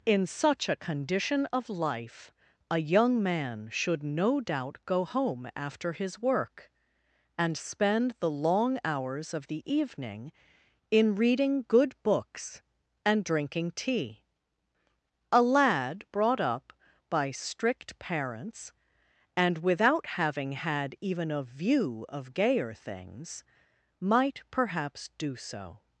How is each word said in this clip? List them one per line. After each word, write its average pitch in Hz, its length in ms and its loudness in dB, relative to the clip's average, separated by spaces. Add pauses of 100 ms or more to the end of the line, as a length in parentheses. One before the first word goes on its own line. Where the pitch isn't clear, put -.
In 202 200 4
such - 420 0
a 170 80 0
condition 180 760 -2
of 254 160 -4
life 147 640 -6 (400)
a 165 80 2
young 214 420 4
man 135 480 -2
should 160 320 -2
no 175 400 0
doubt 143 460 -4
go 185 180 0
home 175 500 -2
after 143 380 -6
his 190 260 -8
work, 226 520 -2 (680)
and 165 180 0
spend 220 640 0
the 170 100 0
long 185 540 0
hours 135 480 -4
of 151 140 -6
the 156 180 -8
evening 143 680 -4 (580)
in 220 260 6
reading 254 520 2
good 254 340 6
books - 640 -2 (420)
and 214 180 4
drinking 165 520 -2
tea. 151 480 -4 (1080)
A 247 120 8
lad 208 680 2
brought 226 280 2
up 131 340 -2 (380)
by 143 180 0
strict - 680 -4
parents, 139 760 -6 (640)
and 175 220 4
without 190 480 4
having 143 460 -2
had 143 460 -2
even 175 300 -4
a 147 140 -2
view 135 680 -2
of 131 240 -10
gayer 190 400 2
things, 95 680 -12 (560)
might 240 500 0
perhaps 170 720 -4
do 143 160 -2
so. 101 460 -14 (200)